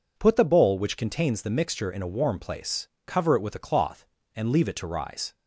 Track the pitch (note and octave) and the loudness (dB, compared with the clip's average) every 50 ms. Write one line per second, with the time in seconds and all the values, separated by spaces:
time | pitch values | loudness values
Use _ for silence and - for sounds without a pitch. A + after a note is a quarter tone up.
0 | _ _ _ _ - G#3+ A3 - G#3+ C#3+ E3 F3 C3 G2 G2 F#2 G2+ G2+ - - | _ _ _ _ 4 4 6 6 4 6 6 6 6 6 4 2 0 -2 -2 -2
1 | B2 G#2+ - - E3+ D3 A2+ G2 - G#2 G#2+ C#3 E3+ - - - A2 F#2 F#2 G2 | -4 -4 -2 -2 0 0 0 -2 -2 -2 -2 -2 -2 -4 -4 -4 -4 -4 -4 -4
2 | F#2 F2 F#2 A2+ D3+ C#3 G2 F2+ - - E2 - - - - - - _ _ _ | -6 -6 -2 -2 -2 -2 -2 -4 -6 -8 -10 -8 -6 -6 -6 -6 -8 _ _ _
3 | _ - - F3+ E3+ E3 C3+ G#2 G2+ G#2 - F#2+ - - D#3+ C3 E2 - - - | _ -2 -2 0 2 4 2 2 2 -4 -8 -8 -6 0 0 2 2 0 -4 -14
4 | _ _ _ _ _ _ _ A2 A2 A#2 B2+ E3+ D3 G#2 F2+ - - E2 E2 D#2+ | _ _ _ _ _ _ _ -4 -2 2 2 2 2 2 -2 -6 -6 -4 -4 -4
5 | C#2+ - - - - - _ _ _ | -6 -6 -8 -10 -10 -10 _ _ _